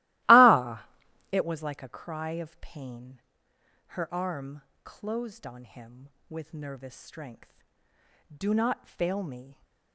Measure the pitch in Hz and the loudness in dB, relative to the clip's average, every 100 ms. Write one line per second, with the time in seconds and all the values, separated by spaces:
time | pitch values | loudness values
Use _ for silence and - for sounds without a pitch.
0 | _ _ - 240 247 139 123 113 - _ | _ _ 8 10 12 8 2 -10 -14 _
1 | _ _ _ 190 156 156 151 143 127 - | _ _ _ -2 -2 -4 -6 -8 -12 -14
2 | - 156 160 165 160 - - 156 131 120 | -10 -8 -6 -6 -8 -12 -14 -10 -12 -12
3 | 127 127 _ _ _ _ _ _ _ - | -14 -20 _ _ _ _ _ _ _ -8
4 | 165 175 185 151 135 143 _ _ - - | -6 -4 -4 -4 -8 -12 _ _ -20 -12
5 | 208 226 240 - 131 123 123 127 117 123 | -6 -6 -6 0 0 0 -10 -14 -14 -16
6 | 139 _ _ 160 151 156 143 135 131 - | -20 _ _ -8 -6 -6 -4 -6 -10 -14
7 | - - 139 113 - _ _ _ _ _ | -16 -10 -10 -12 -20 _ _ _ _ _
8 | _ _ _ 147 196 214 233 - - - | _ _ _ -4 0 2 2 -2 -10 -4
9 | 175 196 180 123 135 135 _ _ _ | -2 -2 -4 -8 -14 -20 _ _ _